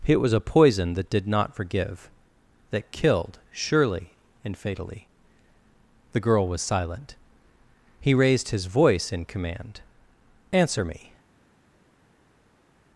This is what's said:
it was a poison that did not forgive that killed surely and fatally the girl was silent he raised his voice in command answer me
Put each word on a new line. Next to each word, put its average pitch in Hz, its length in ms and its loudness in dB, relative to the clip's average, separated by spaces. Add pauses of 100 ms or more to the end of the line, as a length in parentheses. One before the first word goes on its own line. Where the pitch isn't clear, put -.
it 151 140 4
was 117 140 2
a 107 80 2
poison 98 540 4
that 95 160 -4
did 101 160 -2
not 104 320 -2
forgive 92 560 -6 (600)
that - 220 -6
killed - 460 0 (120)
surely 104 580 0 (340)
and 101 140 -8
fatally 95 500 -10 (1040)
the 123 80 -2
girl 104 300 2
was 87 120 -4
silent 92 540 -4 (880)
he 139 120 2
raised 131 360 2
his 95 160 -4
voice 107 480 2
in 85 100 -6
command 90 580 -10 (720)
answer 170 320 0
me - 300 -10 (1800)